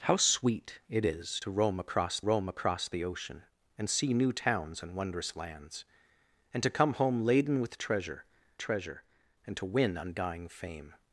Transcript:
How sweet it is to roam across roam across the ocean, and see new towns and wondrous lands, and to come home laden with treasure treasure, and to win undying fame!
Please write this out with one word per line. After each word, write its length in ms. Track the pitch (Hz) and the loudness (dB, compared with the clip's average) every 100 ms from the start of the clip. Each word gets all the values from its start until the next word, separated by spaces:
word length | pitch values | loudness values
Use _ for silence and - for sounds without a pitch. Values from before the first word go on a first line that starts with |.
How 120 | - 190 | 4 4
sweet 640 | - - 127 110 - - _ | 4 4 2 0 -8 -20 _
it 160 | 110 | 2
is 340 | 104 80 - - | 2 0 -8 -6
to 120 | - | -2
roam 300 | 98 107 92 | 2 2 2
across 400 | 87 110 87 - | 0 0 0 0
roam 300 | 101 110 95 | 2 2 2
across 400 | - 95 87 - | 0 0 0 -4
the 160 | 90 | -4
ocean, 400 | 90 87 - - - _ _ - | -4 -4 -10 -12 -16 _ _ -8
and 100 | 107 | -2
see 240 | - 143 | 0 2
new 200 | 120 131 | 4 4
towns 500 | 123 127 107 78 80 | 2 0 0 -2 -10
and 140 | 85 92 | -8 -4
wondrous 400 | 95 87 - 82 | -4 -4 -6 -8
lands, 480 | 82 78 73 - - _ _ _ _ _ _ | -10 -10 -14 -16 -16 _ _ _ _ _ _
and 80 | 127 | -2
to 60 | 127 | 0
come 240 | - 151 | 4 2
home 300 | 123 160 120 | 4 2 4
laden 360 | 113 131 143 139 | 6 4 4 0
with 180 | 117 - | 0 -6
treasure 460 | - 107 87 69 - _ _ - | -2 0 -2 -10 -14 _ _ -12
treasure, 440 | - 107 85 73 _ _ _ _ - | -4 -4 -4 -12 _ _ _ _ -10
and 120 | 98 | -8
to 80 | 95 | -2
win 320 | 117 120 87 | 2 2 0
undying 500 | 87 85 90 85 87 | -6 -4 -4 -6 -12
fame! 460 | - 90 80 73 - _ | -12 -12 -12 -16 -20 _